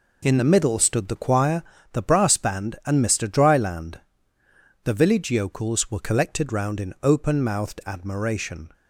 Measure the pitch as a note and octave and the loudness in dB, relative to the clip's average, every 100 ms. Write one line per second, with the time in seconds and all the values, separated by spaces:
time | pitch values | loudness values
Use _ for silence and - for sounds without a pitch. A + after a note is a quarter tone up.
0 | _ _ C3+ C3 B2+ F#3+ D3+ A2+ - A#2 | _ _ 0 2 4 4 4 0 0 0
1 | G2 A2+ - B2+ C#3 E3+ - - _ B2 | -4 -6 0 2 2 -2 -8 -20 _ -8
2 | - E3+ G3 - A2 F#2+ G#2 - - D3 | 2 4 4 0 -2 -4 -6 -8 0 2
3 | A2+ - A2 C#3+ D3 D3 G2+ E2+ E2 - | 2 0 0 4 4 4 0 -4 -10 -14
4 | _ _ _ _ _ _ _ _ - G#2 | _ _ _ _ _ _ _ _ -6 2
5 | E3+ A3+ - A#2+ G2 - A2+ A2+ - G#2 | 4 4 0 -2 -2 -4 -4 -4 -4 -6
6 | - A2+ E3+ - C#3+ G#2+ G2+ G#2 F#2+ - | -2 0 0 -4 -4 -2 -4 -6 -8 -2
7 | C3+ D3 D3 D3 A#2+ G2+ G#2 - - F#2+ | 2 2 2 -2 -2 -2 -6 -10 -12 -10
8 | F#2+ G2 A2+ A2 - E2 D#2 _ | -8 -4 -4 -4 -8 -12 -16 _